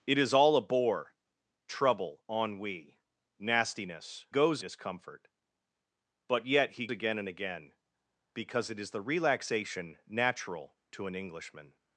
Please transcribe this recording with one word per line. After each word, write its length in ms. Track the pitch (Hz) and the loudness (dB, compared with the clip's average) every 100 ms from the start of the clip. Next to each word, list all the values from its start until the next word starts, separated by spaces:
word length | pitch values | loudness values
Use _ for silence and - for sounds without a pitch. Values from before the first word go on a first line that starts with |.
| - | 2
It 100 | 131 | 2
is 160 | 127 | 6
all 220 | 135 147 | 8 8
a 60 | 147 | 6
bore, 520 | 101 131 123 90 - _ _ _ _ _ - | 4 2 2 0 -4 _ _ _ _ _ -14
trouble, 560 | - 135 107 85 73 - | 2 2 4 -2 -8 -6
ennui, 680 | 110 110 98 104 90 76 _ _ _ _ _ | -2 -2 -2 -8 -8 -14 _ _ _ _ _
nastiness, 880 | 104 117 113 - 92 80 - - - | 0 2 2 -4 -10 -10 -14 -18 -4
goes 340 | 139 156 139 | 2 2 2
discomfort. 680 | 90 - 98 90 - 73 _ _ _ _ _ _ _ _ _ _ _ | -8 -10 -10 -10 -14 -20 _ _ _ _ _ _ _ _ _ _ _
But 200 | 123 120 | 0 4
yet 240 | 143 123 | 4 4
he 160 | - 117 | -2 -6
again 300 | 110 110 107 | -2 0 0
and 80 | 98 | -4
again, 460 | 90 98 87 73 _ _ _ _ _ _ | -6 -6 -6 -12 _ _ _ _ _ _
because 380 | - 107 123 107 | -10 -4 -2 -2
it 80 | 104 | -8
is 100 | 101 | -8
the 120 | 110 | -8
relaxation 960 | 104 165 160 123 - 110 101 95 85 76 _ | -4 0 2 0 0 -2 -2 -8 -10 -14 _
natural 680 | 110 123 123 - 82 69 _ _ | 0 0 0 -8 -10 -12 _ _
to 140 | - 98 | -10 -8
an 80 | |
Englishman. 600 | 92 95 82 - 78 71 _ _ | -6 -8 -12 -14 -18 -20 _ _